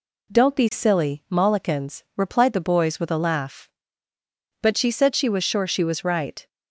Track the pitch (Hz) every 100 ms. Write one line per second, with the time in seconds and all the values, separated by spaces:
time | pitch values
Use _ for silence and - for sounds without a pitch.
0 | _ _ _ 208 269 277 226 - 220 190
1 | 147 143 _ 175 202 208 - 147 139 -
2 | _ - 196 - 254 208 165 175 160 -
3 | 170 160 170 156 135 - - _ _ _
4 | _ _ _ _ _ _ 220 214 240 -
5 | 277 - 247 196 - 208 185 - 165 165
6 | 180 175 147 - - _ _